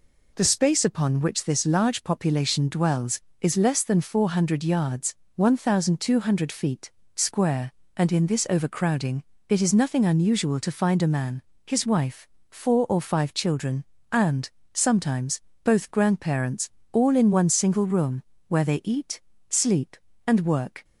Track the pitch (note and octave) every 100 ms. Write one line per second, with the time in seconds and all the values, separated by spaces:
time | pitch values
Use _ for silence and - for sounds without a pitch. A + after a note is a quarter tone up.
0 | _ _ _ - F#3 - C#4 D4+ G#3 -
1 | C#3+ C3+ D#3+ - - D3 D#3 E3+ A3+ A#3+
2 | - E3+ D#3+ D3 C#3 - C#3+ D#3 E3 C3+
3 | A#2+ - - _ F3+ F#3+ A3 C#4 - F#3+
4 | - A3 G#3 F3 E3 D#3 D#3+ F3 C#3+ B2+
5 | - - - - G#3 B3+ B3 G3+ F3 E3
6 | - B3 G3+ G3 D3+ - D#3 C3 - _
7 | - - - G#3 F3+ C3+ B2+ _ - -
8 | F3 E3+ E3+ A3+ - F3 D3+ - E3+ D3+
9 | C3 C3 - - _ G3 F#3+ G#3 C4+ C#4
10 | G3 D#3+ F3+ A3+ D3+ C#3 F3 - F3+ F3+
11 | E3 D3 C3 B2+ _ - - C4 A3+ G3+
12 | C3 - - - - - B3+ A#3+ B3 F#3+
13 | - E3 D3 - F#3 D3 C#3 C3 - -
14 | _ A#3 F#3 C#3 B2+ _ - - C4 A3
15 | D3+ B2+ C3 - - - - G#3+ - G#3+
16 | G#3 G3 E3 C3+ B2+ G#3 - - - A3+
17 | C4 C4 A3+ F#3+ F3 - F#3+ F#3+ G3+ F#3+
18 | C#3 C3 - - _ E3 D3+ D3 - B3+
19 | - - - - _ - B3+ F3+ - -
20 | _ - - A3+ E3+ D3 B2+ - _ _